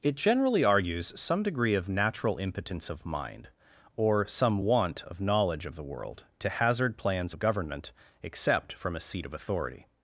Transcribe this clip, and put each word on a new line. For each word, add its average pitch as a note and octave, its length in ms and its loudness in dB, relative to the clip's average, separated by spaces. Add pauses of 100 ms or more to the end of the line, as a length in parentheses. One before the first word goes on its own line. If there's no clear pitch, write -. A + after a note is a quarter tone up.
It C#3+ 120 2
generally A#3+ 480 4
argues F2+ 520 4
some F#3+ 280 0
degree A#2+ 320 2
of F#2 120 0
natural G2+ 520 0
impotence F#2 500 -4
of D#2+ 160 -8
mind, B1 440 -6 (460)
or G#2+ 300 4
some G#2+ 340 2
want G2 460 2
of F#2 160 -12
knowledge G2 460 2
of C#2+ 100 -8
the D#2 80 -10
world, A#1+ 400 -10 (140)
to G2+ 100 -4
hazard A#2+ 480 0
plans F#2 400 -2
of D#2 80 -8
government E2+ 540 -4 (280)
except - 520 -2
from F2 240 -6
a D#2+ 40 -6
seat - 240 -4
of C2+ 80 -10
authority. D#2 540 -6 (160)